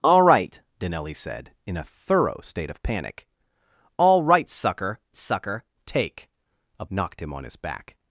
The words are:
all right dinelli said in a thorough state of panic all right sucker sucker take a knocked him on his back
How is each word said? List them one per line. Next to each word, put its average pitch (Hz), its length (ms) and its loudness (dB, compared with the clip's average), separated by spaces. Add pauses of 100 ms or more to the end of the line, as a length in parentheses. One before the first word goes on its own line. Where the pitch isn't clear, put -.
all 180 200 6
right 135 360 4 (200)
dinelli 78 340 -6
said - 380 -10 (140)
in 92 100 -6
a 78 80 -6
thorough - 580 -2
state 78 280 -8
of - 120 -14
panic - 460 -6 (720)
all 180 260 6
right 165 240 4
sucker 101 520 -4 (140)
sucker 104 500 -6 (200)
take - 440 -6 (500)
a - 100 -8
knocked 95 320 -6
him 76 120 -8
on 69 120 -10
his 58 120 -16
back - 400 -12 (160)